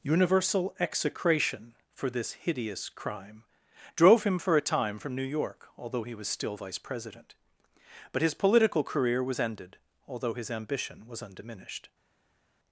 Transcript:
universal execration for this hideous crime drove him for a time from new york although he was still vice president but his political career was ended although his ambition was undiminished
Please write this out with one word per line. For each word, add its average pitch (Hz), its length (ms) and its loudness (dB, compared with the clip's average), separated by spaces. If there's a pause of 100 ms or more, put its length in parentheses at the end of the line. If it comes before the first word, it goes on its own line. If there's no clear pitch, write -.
universal 180 760 2
execration 156 920 0 (200)
for - 160 -4
this 120 240 -4
hideous 117 560 -4
crime 104 540 -10 (520)
drove 190 280 8
him 185 160 0
for 170 180 2
a 147 40 6
time 110 380 0
from 131 160 -8
new 131 80 -4
york 135 460 -4 (100)
although 120 260 -4
he 120 100 -8
was 104 160 -8
still 107 260 -4
vice 95 220 -8
president 117 560 -10 (800)
but 131 80 2
his 160 120 2
political 208 480 6
career 127 400 2
was 127 180 -2
ended 98 360 -4 (320)
although 123 260 -4
his 113 160 -6
ambition 110 560 -6
was 117 160 -10
undiminished 101 680 -12 (840)